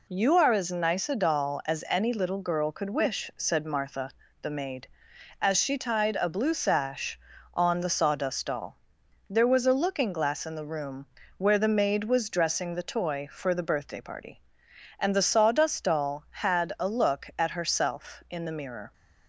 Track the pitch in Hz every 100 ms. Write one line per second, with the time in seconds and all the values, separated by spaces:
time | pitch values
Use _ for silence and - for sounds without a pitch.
0 | _ 185 233 349 285 214 175 175 170 190
1 | - 254 175 151 143 143 - 160 - 180
2 | 226 226 180 196 180 156 151 - 196 233
3 | 311 - - - - 156 156 143 135 139
4 | 135 - _ _ 156 147 135 131 - -
5 | - - - - 196 190 - 269 247 220
6 | 214 214 170 165 285 320 - 160 135 139
7 | - - - - - - 175 175 175 -
8 | 156 143 139 - - 123 92 - _ _
9 | _ _ _ 202 247 262 247 269 349 381
10 | 226 170 143 151 160 160 151 160 139 135
11 | 143 - - - 196 208 214 214 202 208
12 | 214 254 214 180 160 - 175 170 175 226
13 | 170 143 143 - 190 180 170 147 143 101
14 | - - - - _ _ _ - - -
15 | 196 196 190 226 214 240 311 - 190 156
16 | 143 143 - - 202 175 170 - 190 233
17 | 180 139 - - 165 170 160 - 143 135
18 | - - - 175 165 160 135 117 104 _
19 | _ _